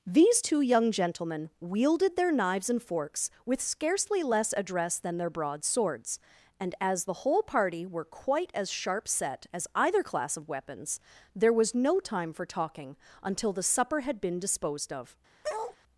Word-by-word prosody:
These 380 - +8
two 315 -10 +2
young 230 -3 +5
gentlemen 170 -4 -2
wielded 290 - +2
their 360 -2 +3
knives 195 -5 +1
and 240 -2 +1
forks 165 -9 -2 0.2
with 260 +3 0
scarcely 375 +4 +1
less 220 -5 +2
address 180 -3 -1
than 175 -2 -5
their 175 -1 -2
broad 150 -3 -5
swords, 245 - 0 0.4
and 185 -2 -5
as 190 -2 +1
the 190 +5 -6
whole 370 +10 +4
party 185 - 0
were 170 -4 -7
quite 290 - -2
as 200 -3 -2
sharp 195 +1 -3
set - - -1
as - - -4
either 415 - +4
class 325 - -3
of 155 -2 -13
weapons, 140 0 -6 0.3
there 225 +4 +6
was 225 -1 +3
no 290 +10 +4
time 180 - -4
for 180 +3 -7
talking 160 -5 -6 0.3
until 195 +2 -1
the 190 -1 -5
supper 265 - +3
had 275 -6 -5
been 180 -3 -2
disposed 180 -6 -2
of. 125 -2 -11
195 Hz, 170 wpm, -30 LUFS, 170-260 Hz, 0.4 s, These